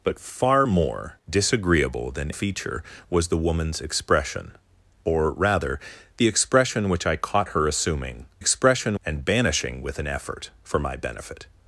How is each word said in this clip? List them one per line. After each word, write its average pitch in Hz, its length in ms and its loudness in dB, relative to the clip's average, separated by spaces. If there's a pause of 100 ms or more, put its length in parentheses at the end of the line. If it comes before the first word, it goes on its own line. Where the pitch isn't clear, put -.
But 82 160 -2
far 135 460 2
more 76 640 0
disagreeable 80 840 2
than 73 200 -6
feature - 540 -6 (260)
was 85 180 4
the 85 100 0
woman's 82 440 0
expression, - 720 -2 (480)
or 80 280 2
rather 78 480 0 (380)
the 117 100 4
expression 113 640 2
which 87 160 0
I 80 120 2
caught - 320 0
her 76 180 2
assuming 67 600 -4 (100)
expression, 123 680 2
and 76 180 -4
banishing 73 600 0
with 67 160 -6
an 73 100 -4
effort - 420 -8 (140)
for - 140 -2
my 69 180 -2
benefit. - 500 -10 (220)